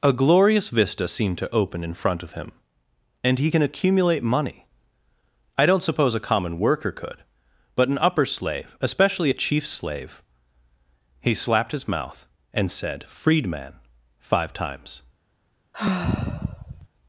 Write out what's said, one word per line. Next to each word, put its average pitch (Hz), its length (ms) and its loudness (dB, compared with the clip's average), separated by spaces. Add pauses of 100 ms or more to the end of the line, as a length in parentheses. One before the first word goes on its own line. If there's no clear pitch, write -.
A 139 100 4
glorious 185 560 4
vista 101 380 0
seemed 95 300 0
to - 180 -6
open 92 280 0
in 85 100 -6
front 87 300 -2
of 85 100 -14
him. - 200 -10 (720)
"And 127 140 2
he 147 140 0
can 156 120 2
accumulate 175 640 2
money. 123 420 -2 (920)
I 143 80 6
don't 180 180 4
suppose 135 320 2
a 110 60 -2
common 90 360 0
worker 107 360 0
could, - 320 -12 (500)
but 127 140 2
an 139 100 0
upper 170 260 2
slave... - 540 -6
Especially 180 500 0
a - 160 0
chief 147 240 -2
slave..." 73 540 -6 (960)
He 120 140 0
slapped 113 380 0
his 143 160 -6
mouth, 76 400 -6 (260)
and 98 180 0
said, 71 340 -4
"Freedman!" 87 680 -2 (460)
five 85 320 -2
times. - 520 -10 (2000)